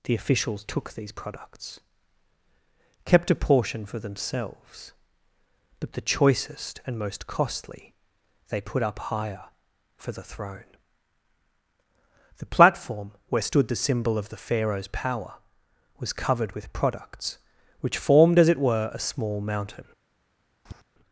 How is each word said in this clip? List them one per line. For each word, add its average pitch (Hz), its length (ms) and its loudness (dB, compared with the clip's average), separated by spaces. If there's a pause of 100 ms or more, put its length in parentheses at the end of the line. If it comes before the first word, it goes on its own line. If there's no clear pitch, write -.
The 120 100 2
officials 110 500 0
took - 280 -6
these 107 180 -10
products, - 680 -14 (1300)
kept 170 240 6
a 165 60 6
portion 117 500 2
for 110 140 -8
themselves, - 920 -8 (880)
but - 140 -6
the 123 80 -6
choicest - 880 0
and 123 100 -4
most 104 300 -6
costly - 680 -6 (560)
they 107 120 -2
put - 220 -4
up 107 160 -4
higher, 107 460 -6 (520)
for - 160 -8
the 98 100 -10
throne. - 540 -12 (1600)
The - 80 -8
platform 113 680 4 (160)
where 117 160 0
stood 135 280 2
the 120 80 -2
symbol 117 420 0
of 101 100 -4
the - 80 -14
pharaoh's 107 520 -2
power 117 480 -6 (600)
was 123 140 -6
covered 117 400 0
with - 220 -12
products - 640 -4 (420)
which - 160 -2
formed 165 420 8
as 165 120 8
it 170 80 2
were 113 340 2
a - 60 -10
small 104 420 -4
mountain. 104 460 -4 (1300)